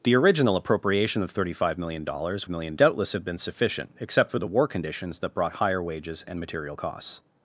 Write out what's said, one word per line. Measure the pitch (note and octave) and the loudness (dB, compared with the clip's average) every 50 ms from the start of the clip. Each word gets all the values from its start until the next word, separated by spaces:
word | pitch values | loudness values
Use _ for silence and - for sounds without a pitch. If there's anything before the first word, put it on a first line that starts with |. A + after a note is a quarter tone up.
| - | 6
The | B2 A#2+ | 6 6
original | B2+ D3 G3 F3+ D3+ C3+ A2 F#2+ | 8 6 6 6 6 4 4 4
appropriation | F2+ - - A2+ G2+ - G2+ G2 G2+ G#2+ G#2+ - A2 | 2 2 2 0 2 2 2 2 2 2 2 0 -2
of | F#2+ E2+ | -2 -2
thirty | - G#2 F#2+ F2+ E2 | -2 -2 -2 -2 0
five | - F#2 E2+ D#2+ | 0 0 0 0
million | F2 E2+ E2 E2 D#2+ D2+ | -2 -6 -6 -6 -6 -6
dollars | D2 C#2+ D2 D#2+ F2 G2 G2 - F#2+ | -6 -4 -4 -4 -4 -4 -4 -6 -6
million | F2 E2 E2 D#2+ D#2 | -6 -6 -6 -6 2
doubtless | - C#3 D#3+ - - G2 - - | 4 4 4 4 2 -2 -2 -2
have | G2 F2 | -4 -4
been | F#2 F2 E2+ | -4 -6 -4
sufficient | - F2+ - - A#2+ G#2+ - - C3 - _ - | -6 -8 -2 0 0 0 0 -4 -8 -10 _ -12
except | A#2+ - - D3 A#2 - | -4 2 4 4 4 2
for | - | 0
the | A#2+ - | -4 -4
war | F2+ F2+ A#2+ D3+ | 0 2 2 2
conditions | - - F#2 D#2 D#2 D2+ - F#2+ F2 E2 - | 2 -2 -4 -4 -4 -6 -6 -8 -8 -6 -6
that | - - _ | -6 -4 _
brought | - F2 E2 - | -2 -2 -2 0
higher | - G#2+ G2 F#2+ F#2 | 0 0 2 2 0
wages | F2 E2+ D#2+ D#2+ D#2 E2 E2 E2 - | -2 -4 -6 -6 -8 -8 -8 -8 -8
and | - F2+ F2 | -8 -8 -8
material | E2+ - - D#2+ D2+ C#2+ D2 | -8 -6 -6 -8 -6 -8 -8
costs. | - - E2 - - - - - - _ _ _ _ | -6 -6 -6 -4 -4 -6 -6 -6 -10 _ _ _ _